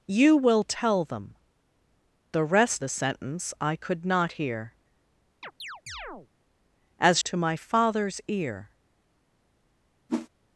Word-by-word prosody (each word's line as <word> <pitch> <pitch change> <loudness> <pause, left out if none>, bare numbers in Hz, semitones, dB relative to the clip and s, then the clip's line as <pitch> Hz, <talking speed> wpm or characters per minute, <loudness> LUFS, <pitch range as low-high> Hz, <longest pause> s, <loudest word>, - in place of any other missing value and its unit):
"You 265 +11 +6
will 235 -7 +4
tell 205 -5 0
them" 115 -8 -11 1.0
the 160 -1 +1
rest 200 - +3
the 135 -1 -6
sentence 135 +5 -4
I 150 +2 -2
could 180 0 -6
not 180 -2 +1
hear, 120 -7 -6 2.2
as 175 0 +6
to 185 - -1
my 165 -2 0
father's 215 +1 0
ear. 125 - -6
175 Hz, 95 wpm, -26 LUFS, 145-210 Hz, 2.2 s, You